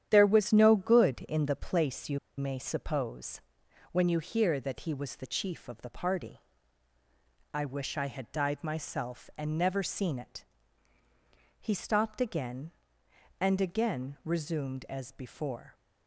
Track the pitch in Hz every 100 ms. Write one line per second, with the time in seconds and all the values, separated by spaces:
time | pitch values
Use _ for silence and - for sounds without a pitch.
0 | _ 208 208 214 - 214 220 214 180 240
1 | 175 120 - 156 143 - - 180 151 -
2 | - 143 _ - 139 131 - 147 - 147
3 | 120 123 - - _ _ _ - - 180
4 | 175 170 - 226 196 143 135 127 170 139
5 | 143 - - - 190 170 - 113 123 -
6 | 180 185 104 - _ _ _ _ _ _
7 | _ _ _ _ _ 147 143 139 135 156
8 | 143 131 120 156 143 147 156 160 - 156
9 | 123 156 - - 151 156 180 190 185 -
10 | 185 131 - - _ _ _ _ _ _
11 | _ _ _ _ _ _ - 202 - 208
12 | 220 - 240 160 123 123 160 _ _ _
13 | _ _ - _ 190 190 185 214 226 135
14 | 131 143 156 165 147 160 139 131 - 135
15 | 131 - 127 - 147 117 139 _ _ _